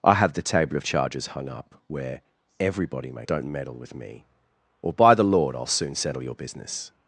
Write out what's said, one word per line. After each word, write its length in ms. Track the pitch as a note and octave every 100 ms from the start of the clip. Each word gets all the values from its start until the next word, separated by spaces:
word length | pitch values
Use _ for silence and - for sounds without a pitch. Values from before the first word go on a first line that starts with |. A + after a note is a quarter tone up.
I 120 | -
have 180 | G2+ F#2+
the 80 | D#2
table 360 | - E2+ D#2 D2
of 60 |
charges 440 | - D2 C2+ C2+ -
hung 200 | C#2 C2+
up 280 | B1 - _ _
where 340 | D2 B1+ C2 _ _ _ _
everybody 520 | F#2+ F#2+ E2 C2 B1+
may 160 | B1
don't 300 | A1+ D#2 C2+
meddle 240 | D2 B1+ B1
with 180 | B1
me, 320 | C2+ G#1 A1+ _ _ _ _ _ _
or 100 | E2+
by 220 | - A#2
the 100 | A2+
Lord 300 | G2+ F#2+ C#2 B1
I'll 100 | B1+
soon 280 | - D2
settle 300 | C#2 D#2 C2
your 100 | B1+
business. 580 | A#1 C2 - - - - _